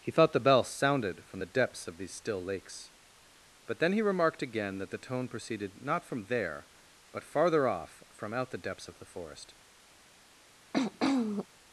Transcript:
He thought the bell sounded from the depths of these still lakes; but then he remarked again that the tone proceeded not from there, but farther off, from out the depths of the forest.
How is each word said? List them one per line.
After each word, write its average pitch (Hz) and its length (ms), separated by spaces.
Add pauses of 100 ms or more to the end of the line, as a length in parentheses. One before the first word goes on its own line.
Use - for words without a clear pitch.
He - 80
thought 160 240
the 143 60
bell 123 240
sounded 131 600
from 95 160
the 92 140
depths - 360
of 82 100
these 95 160
still 98 280
lakes; - 500 (760)
but 117 140
then 170 120
he 220 80
remarked 185 420
again 107 360
that 95 120
the - 140
tone 127 220
proceeded 104 560
not 160 220
from 110 220
there, 90 420 (420)
but 104 140
farther 156 420
off, 90 420
from 107 240
out 127 200
the 92 120
depths 95 220
of 87 120
the - 120
forest. 80 440 (2250)